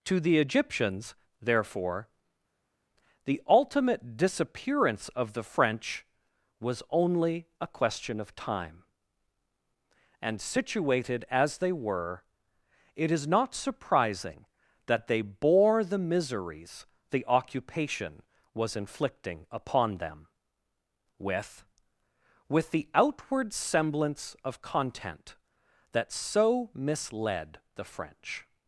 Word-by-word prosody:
To 185 -1 +2
the 165 -2 +5
Egyptians, 125 - +1 0.3
therefore, 105 -3 0 1.2
the 140 +1 -1
ultimate 245 - +4
disappearance 185 - +1
of 120 -4 -4
the 115 - -5
French 110 +2 0 0.6
was 120 +1 -3
only 170 0 +2
a 170 - -4
question 115 -8 -2
of 105 - -12
time, 90 -5 -6 1.4
and 110 -2 -4
situated 130 - 0
as 140 +3 +3
they 185 0 +1
were 90 - -4 0.7
it 160 +2 0
is 155 -3 +1
not 220 +10 +4
surprising 115 - 0 0.4
that 115 -1 +1
they 110 - +3
bore 180 - +5
the 200 0 -2
miseries 120 - -3 0.2
the 135 -2 -1
occupation 130 - -1 0.3
was 115 -2 -2
inflicting 95 -5 -5
upon 105 -5 0
them 80 0 -9 0.9
with - - -5 0.8
with 160 +3 +2
the 155 -2 -1
outward 265 -5 +3
semblance 150 -5 0
of 130 -2 -7
content 105 - -4 0.6
that - - -1
so 225 +2 +2
misled 110 - -4 0.2
the - - -9
French. - - -10
130 Hz, 100 wpm, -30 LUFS, 110-175 Hz, 1.4 s, the